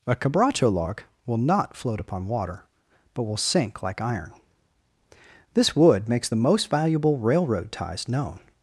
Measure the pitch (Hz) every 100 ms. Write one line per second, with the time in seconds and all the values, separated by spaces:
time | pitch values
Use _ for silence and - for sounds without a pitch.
0 | - 123 - 160 262 - 123 90 82 101
1 | - _ - 113 127 196 - - 127 104
2 | 107 95 95 117 90 92 _ _ _ _
3 | _ - 110 107 - 185 104 - 95 95
4 | 117 107 78 - _ _ _ _ _ _
5 | _ - - - _ 226 247 143 165 101
6 | 107 120 - 113 127 208 - 147 160 156
7 | 151 143 110 160 160 104 - - 85 -
8 | - 131 107 92 _ _